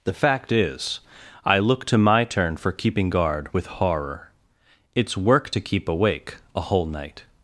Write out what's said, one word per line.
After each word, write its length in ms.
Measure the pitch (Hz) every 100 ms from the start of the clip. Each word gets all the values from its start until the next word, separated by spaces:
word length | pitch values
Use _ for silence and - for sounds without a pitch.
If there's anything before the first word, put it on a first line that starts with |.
"The 100 | -
fact 380 | - 151 135 -
is, 500 | 113 85 65 - - _ - - -
I 140 | - 98
look 260 | 107 127
to 120 | - 117
my 280 | 104 113
turn 320 | 117 - 85 82
for 140 | 95
keeping 400 | - 113 104 92
guard 420 | 87 82 76 71
with 140 | 92 -
horror. 680 | - 95 80 71 71 - _ _ _ _ _ _
It's 240 | - 113 -
work 320 | 95 139 -
to 120 | 107
keep 260 | - 98 -
awake 500 | 82 104 78 - - _
a 80 | -
whole 240 | 82 95
night." 380 | 80 76 71 - - _